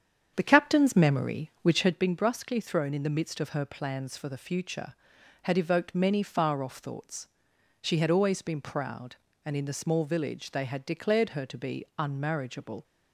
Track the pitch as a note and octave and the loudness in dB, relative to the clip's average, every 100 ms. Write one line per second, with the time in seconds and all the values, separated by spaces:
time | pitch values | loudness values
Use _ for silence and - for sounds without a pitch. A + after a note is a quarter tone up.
0 | _ _ _ - - C#4+ D4 D4+ C#4 - | _ _ _ -6 6 6 8 4 6 6
1 | D3+ C#3 A#2+ A2 D#3 _ F3 D#3 F#3 E3 | 6 4 -2 -4 -8 _ 2 4 2 2
2 | F#3 E3+ G#3+ B3 - A#3+ - F3 C#3+ D3 | 0 2 0 0 -4 -4 -2 -2 0 -2
3 | D3 D3+ D#3+ - D#3 D3+ C#3+ - C#3+ C3+ | -2 -2 -4 -6 -4 -4 -6 -6 -6 -6
4 | C3 - C#3+ C3 - F3+ F#3 - - - | -8 -10 -10 -10 -4 -4 -4 -10 -10 -16
5 | _ _ - _ - F#3 E3 F3 E3+ F3+ | _ _ -20 _ 0 0 4 2 2 0
6 | F#3 G#3 G3 - D#3 C#3+ C3 - C3+ A#2 | 2 2 0 0 2 0 -4 -8 -10 -10
7 | _ - - _ _ _ _ _ - E3 | _ -16 -16 _ _ _ _ _ -2 0
8 | D#3+ F3+ G3+ F#3+ - D#3 - D3 C3 A#2 | 4 4 2 0 -4 -8 -4 -6 -4 -8
9 | B2 - _ _ D3+ C#3+ C#3+ C#3 - D#3+ | -14 -18 _ _ -6 -4 -4 -6 0 0
10 | D3 E3 C3+ B2 - C#3 C3+ C3+ - E3 | 0 -2 -2 -6 -6 -6 -4 -6 -6 -6
11 | - A3 A3 D3 C3 B2 C3+ C3 - - | 0 2 2 -4 -8 -8 -6 -8 -8 -6
12 | C#3+ C#3 D3 D#3+ B2+ - - A2+ - _ | -4 -4 -2 -4 -6 -10 -10 -12 -12 _
13 | _ | _